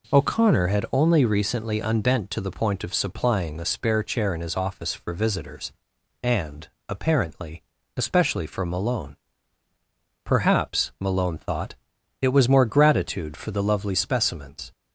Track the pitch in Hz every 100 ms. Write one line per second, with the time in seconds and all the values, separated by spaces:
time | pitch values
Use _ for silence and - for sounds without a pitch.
0 | _ 143 139 - 226 120 90 104 104 131
1 | 160 170 120 104 101 113 113 107 110 113
2 | 120 127 98 - 95 - 110 95 90 -
3 | 98 - 123 107 82 78 82 - 113 110
4 | 104 - 104 85 82 92 92 - - -
5 | - 87 110 95 73 69 - _ _ _
6 | _ _ 123 113 78 73 - _ - -
7 | 160 151 85 - 80 82 _ _ _ -
8 | - 180 170 101 80 - 90 90 107 117
9 | 69 69 _ _ _ _ _ _ _ _
10 | _ _ - 123 131 160 78 - - _
11 | 98 95 90 80 - 80 90 - _ _
12 | _ _ 131 139 120 135 120 143 151 123
13 | 85 - 78 76 - 101 101 104 101 92
14 | - 127 - 80 69 71 - _ _